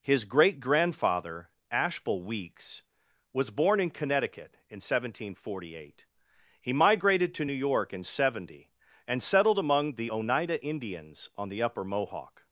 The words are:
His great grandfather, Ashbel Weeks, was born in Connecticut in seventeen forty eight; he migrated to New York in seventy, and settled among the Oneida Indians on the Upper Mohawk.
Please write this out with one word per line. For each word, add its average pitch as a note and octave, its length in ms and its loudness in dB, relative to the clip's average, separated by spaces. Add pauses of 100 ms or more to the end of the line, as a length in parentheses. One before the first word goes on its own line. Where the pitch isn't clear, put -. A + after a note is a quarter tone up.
His C3 220 2
great C#3+ 340 6
grandfather, G2 920 0 (180)
Ashbel B2 540 -2
Weeks, G2 580 -10 (520)
was B2+ 180 -2
born F3 280 2
in F3+ 120 0
Connecticut C3+ 680 -2 (100)
in G2+ 140 -12
seventeen A#2 540 -4
forty F#2+ 320 -8
eight; D#2+ 380 -16 (540)
he B2+ 140 -4
migrated F3+ 600 4
to D#3 100 -2
New C#3 160 -4
York C3 320 0
in F#2 100 -6
seventy, G2 680 -2 (360)
and B2+ 160 -2
settled G#3 360 4
among D3 380 0
the A#2 140 -6
Oneida B2+ 560 -2
Indians G2 680 -8
on G2+ 140 -6
the G2+ 160 -2
Upper G#2+ 200 -4
Mohawk. F#2+ 680 -6